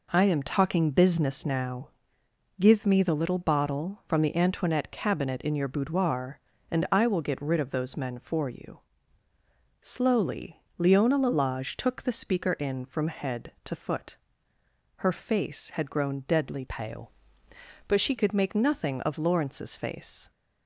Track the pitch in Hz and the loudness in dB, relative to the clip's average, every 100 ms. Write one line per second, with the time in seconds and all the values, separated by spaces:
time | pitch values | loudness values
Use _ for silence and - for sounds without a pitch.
0 | _ 175 202 160 131 - 190 170 160 139 | _ 2 4 2 0 0 2 4 2 6
1 | 185 165 139 - 147 131 127 127 131 _ | 4 4 0 -2 -4 -4 -4 -8 -12 _
2 | _ _ _ _ _ - 202 220 196 190 | _ _ _ _ _ 4 6 6 4 2
3 | 180 151 165 180 180 147 143 143 175 202 | 2 2 0 0 0 0 0 -2 -4 -8
4 | _ 160 156 170 180 - 170 156 - - | _ 0 2 2 0 2 0 0 -2 -4
5 | 214 170 135 127 156 151 135 143 139 165 | -2 0 -2 -2 -2 -2 -2 -4 -2 0
6 | 180 127 127 139 _ _ _ 165 - 190 | 0 -2 -6 -14 _ _ _ -4 0 2
7 | 233 190 151 135 143 165 135 127 127 - | 2 0 -2 -4 0 0 0 -4 -4 -4
8 | 131 123 - 160 139 - - - _ _ | -6 -6 -4 -2 -2 -6 -16 -18 _ _
9 | _ _ _ _ _ _ _ _ - - | _ _ _ _ _ _ _ _ -12 0
10 | 254 247 160 107 - - _ - 175 190 | 2 4 0 -4 -10 -16 _ 0 4 6
11 | 233 277 262 160 135 131 135 - 254 247 | 6 2 2 2 0 -2 -6 -2 -2 -2
12 | - - - 180 185 175 143 131 127 - | -6 -4 -2 -2 0 -2 -4 -4 -6 -4
13 | 156 - 139 120 - _ - 160 - 151 | -4 -4 -6 -6 -10 _ -10 -8 -4 -4
14 | - - _ _ _ _ _ _ _ _ | -6 -20 _ _ _ _ _ _ _ _
15 | 185 - - 214 143 - - - 147 151 | -2 -2 -2 -2 -2 -8 -10 -6 -4 -2
16 | 139 139 135 160 135 143 131 - 113 113 | -2 -4 0 0 0 -8 -8 -8 -8 -10
17 | 110 _ _ _ _ - - - - 202 | -14 _ _ _ _ -20 -20 -20 0 2
18 | - 254 202 202 196 208 262 294 151 131 | 2 0 2 2 0 2 0 0 -2 -2
19 | - 147 160 180 139 - - - 117 - | -2 0 2 2 0 -6 -10 -6 -8 -8
20 | - - - _ _ _ | -10 -12 -12 _ _ _